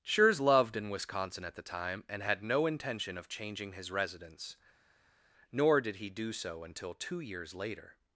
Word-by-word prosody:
Schurz 215 -5 +7
loved 130 -5 +7
in 105 -1 -4
Wisconsin 95 -1 -4
at 85 - -8
the - - -10
time 90 +3 -5
and 100 -1 -6
had 100 -1 +2
no 125 +8 +3
intention 110 - -3
of 85 - -11
changing 105 -2 -7
his 90 -1 -9
residence, 90 -5 -4 1.0
nor 145 +2 +6
did 105 -4 -5
he 100 0 -8
do 110 +3 -5
so 85 -7 -6
until 85 +1 -9
two 175 0 -6
years 95 - -9
later. 100 +3 -8
100 Hz, 175 wpm, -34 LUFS, 90-115 Hz, 1.0 s, Schurz